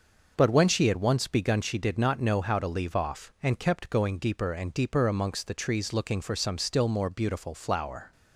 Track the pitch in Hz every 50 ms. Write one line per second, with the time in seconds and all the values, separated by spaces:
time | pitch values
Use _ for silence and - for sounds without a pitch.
0 | _ _ _ _ _ _ _ - 139 110 110 147 175 180 - - 160 110 95 90
1 | 98 117 135 127 - - - 120 92 - 110 107 - - - 104 90 107 87 110
2 | 117 127 135 127 131 113 104 98 92 104 110 98 95 87 85 92 90 85 - 95
3 | 82 73 73 - - - _ _ - 135 120 - - 175 175 - - - - 113
4 | 104 98 95 90 - 113 104 - 107 90 82 82 92 90 - - 127 - - 147
5 | 127 110 104 98 98 98 92 - - - 104 - - - 117 107 101 - - 113
6 | - - 110 95 - - 107 - - 104 92 87 - - - 139 120 113 110 104
7 | 98 92 92 - 113 104 92 - - 85 80 - - - 101 82 76 71 62 64
8 | - - _ _ _ _ _